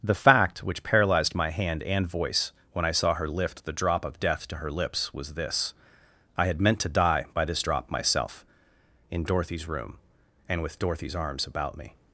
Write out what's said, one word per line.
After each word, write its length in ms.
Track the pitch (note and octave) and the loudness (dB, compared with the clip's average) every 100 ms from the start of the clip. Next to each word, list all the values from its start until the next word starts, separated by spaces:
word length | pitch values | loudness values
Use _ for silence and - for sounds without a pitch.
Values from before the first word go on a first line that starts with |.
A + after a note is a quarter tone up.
The 120 | G#2 | 0
fact 480 | G2 C3+ C3 F#2+ - | 6 8 8 4 -2
which 200 | F#2+ F2 | -6 -6
paralyzed 520 | - A2 G2+ E2+ D#2 | 2 4 6 4 2
my 160 | F#2 D#2+ | 0 -2
hand 320 | E2 F2+ D#2+ | -2 -2 -2
and 240 | - G2 F2+ | -2 -2 -2
voice 440 | F2 D#2+ - - _ _ | -2 -2 -2 -4 _ _
when 120 | F2+ | -2
I 60 | E2 | 0
saw 220 | E2 F2 | 2 2
her 140 | D#2+ D#2 | 0 -2
lift 380 | E2+ F2 - | -2 -4 -4
the 60 | - | -8
drop 320 | D2+ F#2 E2+ | -2 0 0
of 160 | D2 - | -2 -2
death 280 | E2+ D#2 - | 0 0 -4
to 80 | D2+ | -8
her 140 | D2+ | -6
lips 420 | D2+ E2 - - | -4 -2 -4 -6
was 220 | D2 C#2+ | -8 -8
this: 380 | D#2 D#2+ - - - - _ _ _ _ - | -6 -4 -2 -4 -8 -20 _ _ _ _ 0
I 100 | F2+ | 0
had 120 | D#2 | 4
meant 200 | G2+ A2 | 4 4
to 100 | - | 0
die 360 | D#2+ F2 D2+ - | 4 4 2 0
by 120 | E2 | -2
this 160 | D#2+ E2+ | -2 -2
drop 300 | - D2 - | -2 -2 -2
myself, 560 | C2 - - A#1 - - _ _ _ _ _ _ | -4 0 0 -2 -8 -20 _ _ _ _ _ _
in 120 | F2 | -4
Dorothy's 440 | D#2+ F#2 E2+ E2+ D#2+ | 0 0 0 -6 -6
room, 300 | D2+ G1+ - _ _ _ _ - | -6 -8 -14 _ _ _ _ -4
and 140 | F2 | -2
with 180 | D#2 - | -2 -2
Dorothy's 360 | F#2 E2 C#2+ F2+ | -2 -2 -4 -4
arms 300 | D2+ C#2 - | -4 -6 -6
about 300 | D#2 D2 - | -4 -4 -6
me. 200 | - - _ | -16 -20 _